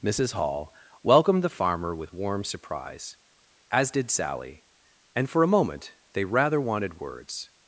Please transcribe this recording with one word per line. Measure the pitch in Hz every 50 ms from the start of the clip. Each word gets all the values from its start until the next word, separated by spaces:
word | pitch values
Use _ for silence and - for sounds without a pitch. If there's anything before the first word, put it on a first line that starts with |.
Missus | - 104 104 - 131 117
Hall | - 101 80 71 69 73 76 76 _ - - - - - -
welcomed | 107 127 151 160 196 185 185 175
the | 165
farmer | - - 92 90 87 85 87 85 85
with | 80 80 78 -
warm | 87 98 98 101 101 98
surprise, | - - - - - 80 71 67 67 67 65 - - - _ _ _ _ _ _ _ _ _ _ _
as | - 127 139 131
did | - 139 123 120
Sally, | - - 82 71 69 62 64 65 - - _ _ _ _ _ _ _ _ _ _ _
and | 120 131 131
for | - 165 165
a | 175 208
moment | 202 156 90 73 69 - - - _ _ _ _
they | 98 98
rather | 92 107 127 139 151 151 147
wanted | 135 117 107 104 101 92 82 85
words. | 78 69 64 60 - - - - - _ _ _ _